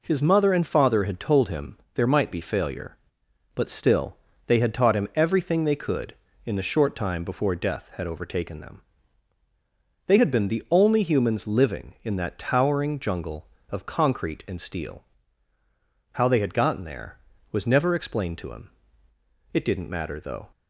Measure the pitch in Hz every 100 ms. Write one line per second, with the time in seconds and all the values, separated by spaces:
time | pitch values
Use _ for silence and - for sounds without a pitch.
0 | - 147 147 202 196 180 170 156 135 110
1 | 98 90 - 147 120 78 71 - _ -
2 | 123 147 107 87 - 101 78 62 50 _
3 | _ _ _ _ _ - - - 131 95
4 | 67 - _ _ - 120 120 113 120 107
5 | 101 - 160 185 - 165 156 143 - 85
6 | 58 - _ _ - 101 95 156 139 -
7 | 101 85 87 90 101 87 101 - - -
8 | 87 80 90 92 85 78 - - _ _
9 | _ _ _ _ _ _ _ _ _ _
10 | - 208 208 127 101 110 - 180 208 220
11 | 165 143 117 107 - 107 131 101 - -
12 | 113 98 87 - - 127 139 143 147 147
13 | - 90 82 78 - _ _ 101 - -
14 | 151 123 82 76 - 90 - 92 60 50
15 | _ _ _ _ _ _ _ _ _ _
16 | _ - 123 123 98 - 135 107 85 64
17 | 55 - _ _ _ 104 117 135 175 175
18 | - 113 90 82 69 57 - _ _ _
19 | _ _ _ _ _ 165 123 95 87 87
20 | 78 76 71 62 - _